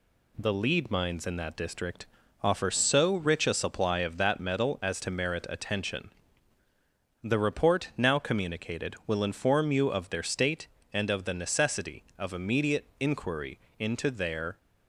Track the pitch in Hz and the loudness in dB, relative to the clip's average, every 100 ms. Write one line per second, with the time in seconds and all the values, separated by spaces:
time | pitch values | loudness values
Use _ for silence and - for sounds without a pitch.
0 | _ _ _ - 107 98 117 175 127 95 | _ _ _ -4 -2 0 0 0 0 0
1 | 87 85 92 87 80 - 85 - 87 - | 0 -2 -4 -4 -6 -6 -8 -4 -8 -8
2 | - _ _ _ 101 98 98 - - 139 | -18 _ _ _ 0 2 0 2 4 4
3 | 175 190 151 156 - 101 90 - 92 87 | 4 2 2 2 2 0 -2 0 2 2
4 | 87 85 98 - 92 95 123 - 95 92 | -2 2 2 2 -2 0 0 0 -2 -2
5 | - 92 90 87 - 87 - 101 - - | -4 -2 -2 -2 -6 -10 -4 -4 -4 -8
6 | - _ _ _ _ _ _ _ _ _ | -12 _ _ _ _ _ _ _ _ _
7 | _ _ 110 110 104 - 160 180 - - | _ _ 0 2 2 4 4 4 -2 2
8 | 127 143 - 110 90 82 - 82 85 - | 4 4 2 0 0 -6 -8 -6 -6 -8
9 | - 104 101 - 131 143 156 135 139 95 | -2 0 0 2 2 4 4 2 2 0
10 | 87 85 - - 131 160 - _ _ 101 | -2 -6 -4 0 0 0 -12 _ _ -2
11 | 104 101 95 87 85 - 151 - 85 71 | 0 0 -2 -4 -2 2 2 0 -6 -12
12 | - - 95 90 92 127 147 147 - _ | -20 -8 -6 -4 0 0 2 -2 -4 _
13 | 139 147 95 80 67 69 _ _ 110 117 | -2 -2 -4 -6 -8 -12 _ _ -4 -2
14 | 143 120 85 80 82 - _ _ | -4 -2 -4 -2 -6 -8 _ _